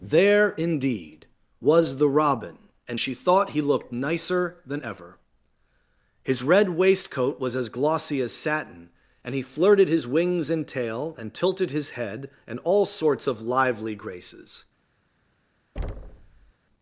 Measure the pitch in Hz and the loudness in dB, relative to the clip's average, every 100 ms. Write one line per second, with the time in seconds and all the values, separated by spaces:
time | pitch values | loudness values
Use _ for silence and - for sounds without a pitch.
0 | 101 151 196 208 208 202 170 156 135 110 | 2 4 4 4 2 0 -2 0 0 -2
1 | 78 76 - _ _ _ 123 165 156 135 | -8 -20 -20 _ _ _ 4 4 4 2
2 | 147 139 151 127 90 80 _ _ - 117 | 2 4 2 0 -4 -16 _ _ -8 -4
3 | - 123 180 190 202 143 143 135 - 120 | -4 -2 2 2 2 -2 0 -2 -2 -6
4 | 139 165 - 180 175 175 127 143 120 98 | -4 -2 0 -2 -4 -8 -10 -8 -8 -12
5 | 87 - _ _ _ _ _ _ _ _ | -16 -20 _ _ _ _ _ _ _ _
6 | _ _ - 127 127 190 196 165 190 190 | _ _ -2 0 4 4 4 2 4 4
7 | - 139 127 - 127 123 117 120 143 160 | 0 -2 -2 -2 -4 -4 -6 -2 0 2
8 | - 143 123 - 151 151 117 90 85 _ | 0 0 0 0 0 -4 -6 -16 -20 _
9 | _ _ - 135 127 - 190 202 175 160 | _ _ -8 -8 -8 0 4 6 6 2
10 | 123 147 180 180 139 160 147 131 117 113 | 2 0 2 0 0 -2 -2 -4 -4 -4
11 | 156 151 110 - 180 185 175 147 143 - | -8 -10 -8 0 0 0 -2 -2 -4 -4
12 | 110 110 139 _ - 117 165 202 196 - | -8 -8 -12 _ -14 -6 0 2 2 2
13 | 156 127 - 113 113 127 127 110 110 104 | 2 2 -2 -2 -2 2 2 0 -6 -8
14 | 104 90 - - - - - _ _ _ | -10 -8 -8 -8 -14 -16 -16 _ _ _
15 | _ _ _ _ _ _ _ - - - | _ _ _ _ _ _ _ -8 -8 -8
16 | - - - _ _ _ _ _ | -16 -20 -20 _ _ _ _ _